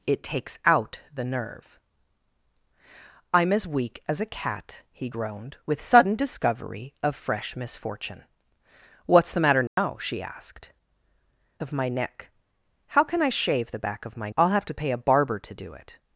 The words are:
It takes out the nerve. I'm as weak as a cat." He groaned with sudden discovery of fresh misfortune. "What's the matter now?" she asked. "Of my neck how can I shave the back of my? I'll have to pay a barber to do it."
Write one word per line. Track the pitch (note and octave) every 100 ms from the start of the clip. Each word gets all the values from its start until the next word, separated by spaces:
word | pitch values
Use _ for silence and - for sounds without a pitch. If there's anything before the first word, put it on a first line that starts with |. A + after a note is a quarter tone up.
| -
It | C#3
takes | - C#3 - -
out | - D3+ A2 - -
the | C#3
nerve. | B2 B2+ A2 - - _ _ _ _ _ _ _ _ _ _ _ - - - - _
I'm | F3 F3
as | G#3 F#3
weak | C#3+ A#2+ - -
as | D3+
a | G#3+
cat." | - C3+ G#2 - - _
He | _ B2+
groaned | A2+ A2 G#2 B2 - -
with | D3+
sudden | - A#3+ F#3+ G#3+
discovery | C4+ - A#2+ B2 F#2+ G2+ B2+ _
of | D3 C#3+
fresh | - G#2+ - B2
misfortune. | A#2+ - A2 G#2 - F#2+ _ _ _ _ _ - - - -
"What's | F3 -
the | F#3
matter | D3+ C3+
now?" | B2 - F#3 -
she | - G#2+
asked. | F2+ - - - - _ _ _ _ _ _ _ _ _
"Of | C#3
my | C#3 B2+
neck | B2 B2 - - _ _ _ _ _ _
how | C#4+ D4+
can | F4
I | C#4+
shave | - - C3+ A#2
the | A2+
back | G#2 G#2 A2+
of | A#2
my? | G#2+ -
I'll | E3+
have | G3+ -
to |
pay | D3 D3+
a | B2
barber | C3 C3+ C#3 G#2+
to | -
do | G2 F#2
it." | C#2+ - - _